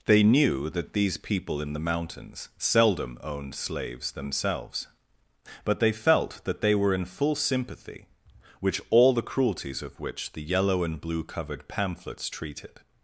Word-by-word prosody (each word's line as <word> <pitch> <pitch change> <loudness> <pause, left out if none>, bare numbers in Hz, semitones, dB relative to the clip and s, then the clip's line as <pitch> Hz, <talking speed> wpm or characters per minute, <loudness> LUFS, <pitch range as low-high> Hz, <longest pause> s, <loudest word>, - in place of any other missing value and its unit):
They 105 0 +7
knew 110 - +5
that 85 -1 -5
these 100 -3 +1
people 95 -7 -3
in 75 0 -5
the 75 - -4
mountains 85 +1 -5
seldom 100 - +3
owned 70 -2 -7
slaves 60 -3 -4
themselves; 70 0 -3 0.8
but 105 - 0
they 110 -1 +5
felt 110 0 +2
that - - -3
they 105 0 +5
were 100 -1 +3
in 95 -1 -1
full 140 - 0
sympathy 130 -3 -3 0.5
which - - 0
all 125 +3 +8
the 120 - +1
cruelties 105 - -1
of - - -11
which - - -6
the 80 - -8
yellow 95 +3 +2
and 80 -3 -4
blue 80 -1 -3
covered 75 -3 -8
pamphlets 95 -1 -4
treated. 75 -2 -9
90 Hz, 155 wpm, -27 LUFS, 75-105 Hz, 0.8 s, all